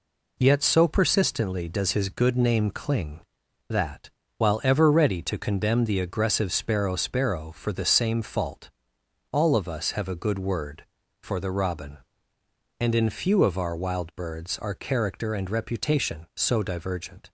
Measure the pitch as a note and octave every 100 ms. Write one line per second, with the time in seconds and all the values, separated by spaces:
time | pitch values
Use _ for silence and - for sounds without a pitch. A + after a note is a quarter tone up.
0 | _ _ _ _ C3 C#3+ - D#3+ E3+ -
1 | F#3 - F#3 - G2 F#2 E2+ F#2 G2 G#2+
2 | F#2+ - B2 B2 A#2+ A2+ G#2 - - C3
3 | D#2 D#2 _ _ _ _ _ G#2+ D#2+ D2+
4 | - _ _ _ A2 G#2+ C3 C3+ D#3 D3+
5 | C#3 F2+ - G#2+ - G2+ G#2+ A#2+ A2+ F#2+
6 | F2+ - A2 - G2 - - G#2+ G2 F#2
7 | - A#2+ C3 E2 D#2+ - - F#2+ F2+ -
8 | A2+ A2+ G#2+ - D#2 - - _ _ _
9 | _ _ _ C#3+ D#3+ A#2+ E2+ D#2 - -
10 | F#2+ F2 G#2+ G2 F#2+ F2+ D2 D2+ - _
11 | _ _ - F#2+ F#2 F#2+ F#2+ E2 D2 C#2+
12 | _ _ _ _ _ _ _ _ A#2+ A2+
13 | A2 - F3+ G3+ A2+ F2 F2 E2+ F2+ F#2
14 | E2 - E2+ E2 E2+ - G#2 G2 - B2+
15 | G#2 - A2 G#2+ F#2 A2+ - A2+ - D3+
16 | - D#2+ E2 - - A#2 F#2 F2 F#2+ F2+
17 | - - -